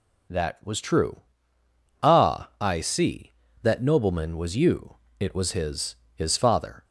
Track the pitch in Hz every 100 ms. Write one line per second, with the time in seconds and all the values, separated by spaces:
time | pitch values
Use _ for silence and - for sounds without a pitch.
0 | _ _ _ 90 82 - - 104 - 160
1 | 71 - _ _ _ _ _ _ _ _
2 | 135 165 92 50 - _ 101 85 - -
3 | 165 - - _ _ _ 226 - 131 156
4 | 104 85 78 82 85 101 170 95 - -
5 | _ _ 98 92 92 92 76 71 - -
6 | _ - 80 - 123 95 - - _